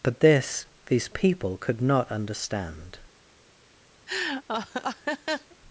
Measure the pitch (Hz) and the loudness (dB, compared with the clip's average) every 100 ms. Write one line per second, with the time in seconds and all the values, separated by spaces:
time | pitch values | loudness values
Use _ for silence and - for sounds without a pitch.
0 | 131 120 156 143 - - - _ - 123 | -2 6 6 6 2 -10 -12 _ 0 0
1 | - - 190 180 95 92 - 113 127 135 | 0 0 2 2 -4 -4 -4 0 4 2
2 | 120 107 107 104 - 104 85 80 87 - | 2 -4 -4 -6 -4 -4 -4 -10 -14 -18
3 | - _ _ _ _ _ _ _ _ _ | -20 _ _ _ _ _ _ _ _ _
4 | - 381 381 269 - 214 190 254 - - | -8 -6 -4 -6 -4 -6 -6 -8 -8 -6
5 | - 277 - 302 - - - | -6 -6 -4 -6 -8 -20 -20